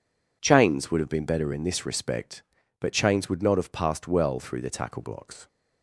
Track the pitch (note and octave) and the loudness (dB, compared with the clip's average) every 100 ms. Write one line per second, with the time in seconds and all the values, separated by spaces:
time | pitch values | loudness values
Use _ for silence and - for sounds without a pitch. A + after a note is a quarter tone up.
0 | _ _ _ _ - C#3 G#2 C#2 - E2 | _ _ _ _ 6 6 8 2 0 0
1 | D2 D#2+ D2+ E2 D2 C#2+ E2 - - - | 0 -2 -2 0 0 -2 -4 -4 -4 -6
2 | - A#1 - - _ _ _ _ - - | -4 -6 -6 -18 _ _ _ _ -4 2
3 | G#2+ G2+ - F#2 G#2 F#2+ - - E2 D#2 | 2 2 0 0 2 2 0 -2 -2 -2
4 | - F2 D2+ B1+ - B1 B1+ - A#1 - | 0 2 2 -2 -6 -6 -6 -6 -8 -8
5 | - A1 - - - _ _ _ | -10 -12 -14 -20 -20 _ _ _